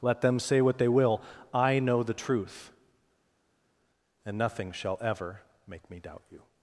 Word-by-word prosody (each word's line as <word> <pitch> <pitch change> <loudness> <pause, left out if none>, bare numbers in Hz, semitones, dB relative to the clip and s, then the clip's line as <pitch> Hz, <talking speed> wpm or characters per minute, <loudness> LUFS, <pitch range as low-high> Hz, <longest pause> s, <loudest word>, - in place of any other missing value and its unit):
Let 120 -1 0
them 125 -1 +3
say 135 +2 +2
what 130 -1 +3
they 120 - +2
will, 120 -3 +4 0.3
I 130 +2 +3
know 120 -2 +1
the 115 -1 -4
truth, 115 -3 -5 1.5
and 105 0 -9
nothing 115 -5 -3
shall 95 +1 -5
ever 100 -5 -5 0.3
make - - -18
me 90 - -16
doubt - - -17
you." - - -22
120 Hz, 165 wpm, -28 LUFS, 105-125 Hz, 1.5 s, will